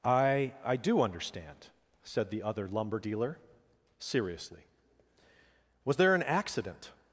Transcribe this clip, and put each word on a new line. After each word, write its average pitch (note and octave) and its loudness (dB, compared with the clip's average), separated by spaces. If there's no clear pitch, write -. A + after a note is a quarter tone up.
"I C3+ 4
I B2+ 0
do E3+ 2
understand," F2 -4
said G#2+ -2
the G#2+ -4
other G#2 -4
lumber G#2+ -2
dealer, G#2+ -4
seriously. F2 -4
"Was C3+ 2
there F#3+ 6
an F3 2
accident?" C3 -4